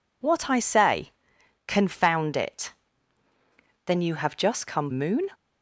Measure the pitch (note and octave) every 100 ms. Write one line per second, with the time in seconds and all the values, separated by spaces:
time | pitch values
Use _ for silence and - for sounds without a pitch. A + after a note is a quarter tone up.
0 | _ _ C4+ E4 - B3+ - A3 F#3+ F#2
1 | - _ _ _ _ _ - G3+ G3 -
2 | F3 E3 D3+ C#3+ F2+ - - _ _ _
3 | _ _ _ _ _ _ _ _ - F3+
4 | E3+ D3+ D3 - F#3+ B3 - - D3 C3
5 | D3 A#3+ G4 - _ _